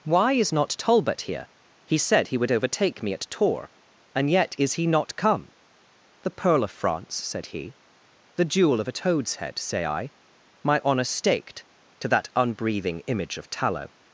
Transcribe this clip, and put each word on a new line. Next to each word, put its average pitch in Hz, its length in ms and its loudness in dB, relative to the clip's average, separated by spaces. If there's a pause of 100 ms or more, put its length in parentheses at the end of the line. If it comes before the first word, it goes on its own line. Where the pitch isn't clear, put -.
Why 185 300 4
is 240 180 2
not 147 260 2
Talbot 220 440 2
here? 71 260 -8 (380)
He 156 120 0
said 151 300 2
he 131 100 -2
would 117 140 0
overtake 127 520 0
me 101 100 -2
at - 160 -8
Tours, 139 400 -2 (460)
and 139 140 0
yet 180 280 2
is 139 160 2
he 165 140 -2
not 156 280 0
come. 180 360 0 (720)
The - 80 -2
Pearl 156 320 2
of 101 80 -4
France, 87 440 -2
said - 320 -8
he, 80 280 -10 (600)
the 175 100 2
jewel 151 340 4
of 104 80 -2
a 127 40 -6
toad's 151 480 -2
head, 73 200 -8
say - 280 -4
I. 80 260 -4 (520)
My 147 220 2
honour 131 200 2
staked, - 600 -2 (360)
to 127 80 -4
that 113 260 2
unbreathing 104 720 0
image 101 300 -4
of - 120 -14
tallow! 85 420 -4 (220)